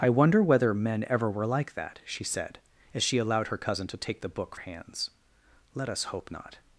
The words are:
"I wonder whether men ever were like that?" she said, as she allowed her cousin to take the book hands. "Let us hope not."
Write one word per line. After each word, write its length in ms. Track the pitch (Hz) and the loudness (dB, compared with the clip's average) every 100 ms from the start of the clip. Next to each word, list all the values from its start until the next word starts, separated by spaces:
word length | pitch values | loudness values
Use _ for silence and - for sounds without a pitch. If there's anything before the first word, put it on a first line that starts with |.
"I 60 | 123 | 4
wonder 320 | 120 151 208 | 6 6 6
whether 320 | 180 131 120 | 6 6 4
men 320 | 101 113 110 113 | 2 0 -2 0
ever 220 | 120 113 | 0 0
were 160 | 101 | 0
like 300 | 110 135 143 | 0 0 -2
that?" 240 | - 80 - | -6 -10 -12
she 200 | - - | -12 -8
said, 360 | 107 95 82 - _ _ _ | -6 -4 -6 -10 _ _ _
as 100 | 123 | -2
she 160 | - 127 | 0 2
allowed 280 | 110 110 110 | 2 0 0
her 100 | 107 | -4
cousin 280 | - 90 95 | -2 -4 -6
to 100 | 107 | -8
take 240 | - 113 | -8 -6
the 60 | 92 | -6
book 280 | - 92 - | -6 -8 -10
hands. 540 | - 85 - - - _ _ _ _ _ _ | -14 -14 -14 -10 -10 _ _ _ _ _ _
"Let 140 | 131 127 | -8 -6
us 160 | 98 | -6
hope 260 | - 95 - | -6 -8 -10
not." 280 | 80 - - _ | -14 -14 -20 _